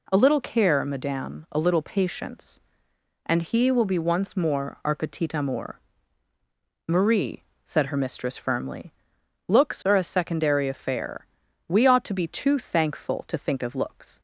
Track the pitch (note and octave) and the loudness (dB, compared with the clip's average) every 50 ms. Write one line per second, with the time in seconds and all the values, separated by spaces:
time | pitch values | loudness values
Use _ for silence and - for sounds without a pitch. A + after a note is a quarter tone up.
0 | _ - - G3+ A#3 C#4+ D4+ C#4+ - - - A#3+ G#3 F3+ D3+ C#3 C3+ C#3+ C#3+ C3+ | _ 0 2 4 6 6 4 4 0 -2 0 2 4 4 4 2 0 -2 -6 -4
1 | C3 C#3 C#3 C3+ C3+ C#3 D3 D#3 D#3 _ - D#3 D#3+ F3 F3 D#3+ D3+ - - G3 | -4 -4 -4 -4 -6 -8 -10 -12 -14 _ -4 0 2 2 2 2 -2 0 -2 0
2 | F#3+ F3 - - - - - - - - - - _ _ _ _ _ _ _ _ | 0 0 -2 -8 -10 -10 -12 -14 -16 -18 -18 -18 _ _ _ _ _ _ _ _
3 | _ _ _ _ _ - E3 E3+ E3 - - A#3 B3 C4 C4 B3 A3 F#3 F#3+ E3+ | _ _ _ _ _ -2 -2 -2 0 0 0 0 2 2 2 2 0 0 0 0
4 | D#3+ E3+ E3+ F#3 G3 - - F#3 E3+ D#3 C#3+ C#3 C#3 C#3 - - _ - D3+ - | 0 0 0 0 -2 -2 -2 -2 0 0 0 -2 -2 -6 -10 -6 _ -2 -2 -2
5 | E3 D3+ - - E3+ D#3 - D3+ C#3+ C#3 B2+ A#2 G#2 - - _ _ _ _ _ | -4 -8 -4 -6 -4 -4 -2 -4 -2 -2 -4 -6 -6 -10 -14 _ _ _ _ _
6 | _ _ _ _ _ _ _ _ _ _ _ _ _ _ _ _ _ - E3 F3+ | _ _ _ _ _ _ _ _ _ _ _ _ _ _ _ _ _ 0 0 2
7 | G3 G#3+ A#3 G#3 C#3+ A2 - - _ _ _ _ _ - - D#3 C#3 C3 D3 C#3 | 4 4 2 2 0 -2 -6 -10 _ _ _ _ _ -2 0 0 0 2 -2 -2
8 | C3+ B2+ - - - B2 - - - - B2 B2 C3 C3 - - - E3+ _ _ | -2 -2 -4 -6 -6 -6 -6 -4 -4 -2 -2 -2 -4 -6 -10 -10 -12 -16 _ _
9 | _ _ _ _ _ _ _ _ _ - F#3 B3 D4+ _ - - - F#3+ G#3 F#3+ | _ _ _ _ _ _ _ _ _ 4 4 4 4 _ -2 -2 0 2 2 2
10 | F3+ - - F#3 E3+ - E3+ D#3+ D#3 D3 D3 C#3+ C#3 C3+ C3+ - - - C3 A2+ | 0 0 -2 -2 0 0 -2 0 2 2 2 2 0 -2 -4 -4 -6 -4 -4 -4
11 | D2 - - - - _ _ _ _ _ _ _ _ - E3 G#3+ B3+ C4+ B3+ B3 | -4 -6 -10 -12 -16 _ _ _ _ _ _ _ _ 0 2 4 6 6 4 4
12 | - - G3 F3+ E3+ - - - - C#4 C#4+ C4 - - - E3+ D#3+ D3+ C#3+ - | 2 -2 -4 -4 -4 -4 -6 -2 0 0 0 0 -2 0 0 2 2 2 -2 -6
13 | - - B2 - - - - C#3+ - - C#3 C3 B2+ A#2+ A#2+ C3 A2+ - _ _ | -6 -6 -6 -6 -4 -6 -8 -4 -2 -4 -2 -2 -4 -6 -2 -4 -4 -4 _ _
14 | - - - - | -20 -20 -20 -20